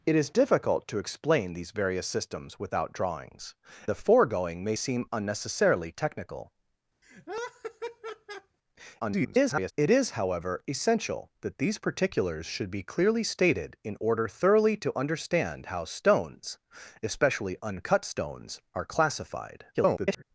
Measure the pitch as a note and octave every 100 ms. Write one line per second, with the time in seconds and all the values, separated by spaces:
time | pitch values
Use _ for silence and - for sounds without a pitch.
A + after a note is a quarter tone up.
0 | - D#3 C#3+ A3 C#4 D#3+ A2+ E2 - G#2+
1 | F#2 - C#3 D#3 F2+ F2 E2+ - G2 F#2
2 | - A#2 - E2+ C#2+ - G2 F#2 D#2+ -
3 | F#2+ D#2 B1+ - - _ - - - G2+
4 | - B3 E3 F#2+ F2 E2+ G2 A2 - B2
5 | - A2+ G2+ G2+ - - G3 G#2+ E2+ -
6 | D3+ - F2+ C2+ - _ _ _ _ _
7 | _ - G#3+ G#4+ A#4 _ A4 _ A#4 A#4
8 | A4 G#4+ - G4 _ _ _ _ - -
9 | A3 G3 C3+ A#3 C#4 C#3+ F#3 - D3 B3+
10 | B3 - F#2+ F2 F2 F2+ - C3+ - A3+
11 | - D2 - _ G#2 - D#3 A3 F3 -
12 | F#3+ - F#2 D#2+ - - G2+ G2+ - -
13 | G3 A3+ G3+ - F3+ F#2+ D#2 - A2 G2+
14 | A2 A2+ A2+ - F#3 G#3+ G#3+ G#3 C#3 -
15 | C#3+ D#3+ - F3 G2 C#2 - F2+ E2+ -
16 | G3 F3+ D#2+ - - - _ - - -
17 | G#2+ - C#3+ - G2 F2+ A2 F#2+ - G3
18 | - - D#2 B1+ A1 - _ - E2+ -
19 | D#3 - F#2 B1+ G#1+ - - - F3+ G2
20 | G2 - -